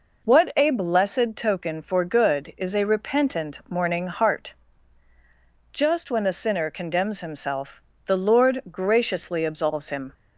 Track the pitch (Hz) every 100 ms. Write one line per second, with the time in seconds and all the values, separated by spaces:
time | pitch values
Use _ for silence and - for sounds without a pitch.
0 | _ _ - 277 339 - 294 247 175 180
1 | 196 - 240 208 226 190 165 160 - 185
2 | 175 233 214 147 147 - 185 208 202 214
3 | - 285 277 170 151 - - 180 175 170
4 | 180 - 220 - - - _ _ _ _
5 | _ _ _ _ _ _ _ - 302 339
6 | - 233 202 175 226 190 156 - 170 175
7 | 202 202 165 147 143 135 139 - _ _
8 | - 190 196 233 254 247 - 165 190 226
9 | 233 175 - 170 160 156 156 151 - 143
10 | 135 - _